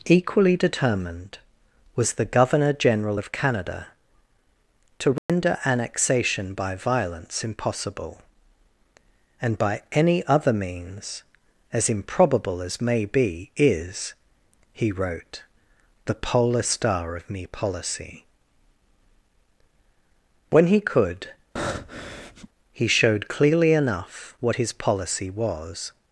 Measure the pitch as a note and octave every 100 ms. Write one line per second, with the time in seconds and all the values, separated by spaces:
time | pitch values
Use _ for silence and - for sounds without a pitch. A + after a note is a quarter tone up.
0 | - F3+ - - F#3+ F3+ F3+ - B2+ G2+
1 | F2 E2+ F#2+ - _ _ _ _ _ -
2 | A2+ - A2 B2 B2+ D3+ C#3+ C#3 B2+ G#2+
3 | G#2+ G#2 - - C#3 A2+ F2 F2 - _
4 | _ _ _ _ _ _ _ _ _ _
5 | D3 B2+ - F3 F3 F3 C#3 B2 A#2 -
6 | - B2+ A2 - F#2+ G2 F#2+ F#2+ B2 B2+
7 | F#2 E2+ E2 - A2+ G#2 G#2+ - - G2
8 | E2 - _ _ _ _ _ _ _ _
9 | _ _ _ _ B2 G#2+ G2+ G#2+ _ D3+
10 | E3 F3 - D3 C#3+ G#2+ F#2 F2+ F2 G2
11 | - - _ _ _ _ _ A#2+ - G#2+
12 | - - F3 B2 G2 F2+ F2+ - A#2+ A#2+
13 | G2+ C#3 A2+ E2 G2 - D3 E2+ F2 G2
14 | - - _ _ _ _ _ - A2+ F#2+
15 | F#2 E2 - - - _ _ _ _ _
16 | - - - B2 A#2+ A#2+ - - A#2 F2+
17 | E2+ E2+ - G2 F2+ - G#2 F2+ - -
18 | D#2 - _ _ _ _ _ _ _ _
19 | _ _ _ _ _ _ _ _ _ _
20 | _ _ _ _ _ D3 E3+ G#3 - C3+
21 | F2+ F2+ - - _ - - - - -
22 | - - - - - _ _ - A2+ -
23 | A#2 G#2+ - - D3 E3 E3 D#3 C3+ F2+
24 | F2+ - - _ A#2+ A2+ A2+ - - G2+
25 | F2+ - F#2+ G2+ A2+ D#2+ E2 G2 - _
26 | _